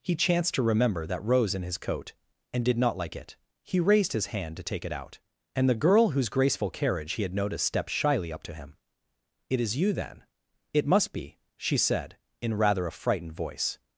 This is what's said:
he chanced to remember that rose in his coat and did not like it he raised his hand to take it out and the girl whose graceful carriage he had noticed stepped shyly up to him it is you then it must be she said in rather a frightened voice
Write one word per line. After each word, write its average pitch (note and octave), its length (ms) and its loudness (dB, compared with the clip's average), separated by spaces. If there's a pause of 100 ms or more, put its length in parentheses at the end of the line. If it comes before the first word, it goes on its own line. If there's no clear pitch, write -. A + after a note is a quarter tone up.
he F3 140 0
chanced F3 400 0
to C3 80 2
remember A2 420 2
that F2+ 180 -4
rose A2+ 300 2
in F#2+ 80 -2
his F2 160 -4
coat - 360 -4 (380)
and B2 140 0
did A#2+ 120 2
not A#2 200 0
like F2 180 -4
it - 200 -10 (280)
he - 160 0
raised G3+ 340 4
his G#2+ 140 0
hand E2 300 -4
to F2 60 -10
take F#2 200 -4
it E2+ 80 -4
out C#2 280 -8 (360)
and C3 140 4
the B2 60 4
girl F#3+ 360 4
whose B2+ 180 0
graceful C3 400 0
carriage F2 440 -2
he A2+ 100 -2
had F2+ 100 -2
noticed G2 320 -2
stepped - 240 -2
shyly G#2+ 420 0
up D#2 120 -8
to - 100 -10
him D2 240 -14 (720)
it B2+ 100 0
is A2+ 180 -2
you F#3+ 160 2
then D2 320 -6 (500)
it D3 100 4
must F3 260 2
be D2 280 -8 (180)
she - 200 0
said D#2+ 400 -2 (240)
in A2+ 120 -2
rather G#2 320 2
a E2+ 80 -4
frightened E2+ 400 -2
voice - 460 -6 (180)